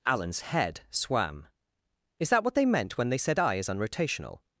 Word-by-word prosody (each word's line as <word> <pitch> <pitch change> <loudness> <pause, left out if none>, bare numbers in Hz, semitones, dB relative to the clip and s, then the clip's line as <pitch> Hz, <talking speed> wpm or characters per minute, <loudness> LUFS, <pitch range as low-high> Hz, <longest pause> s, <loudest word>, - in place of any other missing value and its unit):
Alan's 85 0 0
head - - -2
swam. 75 +1 0 0.7
"Is 165 - +2
that 230 -2 +5
what 250 - -1
they 280 -1 +4
meant 235 -5 +1
when 120 0 0
they 130 - +1
said 155 +4 +1
I - - +3
is 95 0 -1
unrotational?" 110 - -4
130 Hz, 185 wpm, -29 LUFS, -, 0.7 s, that